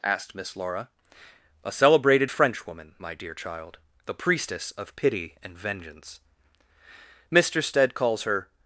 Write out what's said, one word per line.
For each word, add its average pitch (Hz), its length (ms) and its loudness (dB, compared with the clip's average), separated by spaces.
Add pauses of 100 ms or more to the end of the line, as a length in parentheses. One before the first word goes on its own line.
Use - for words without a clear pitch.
asked 101 300 -4
Miss 95 220 -12
Laura. 92 340 -8 (720)
"A - 80 -6
celebrated 139 600 6
Frenchwoman, 85 680 -2
my 85 160 -10
dear 82 180 -12
child, 82 460 -12 (260)
'the - 100 -8
priestess - 580 -4
of - 220 -12
pity 101 480 -2
and 87 140 -16
vengeance,' 87 640 -10 (1080)
Mister 165 320 4
Stead 135 320 2
calls 117 300 -2
her. 101 240 -2 (160)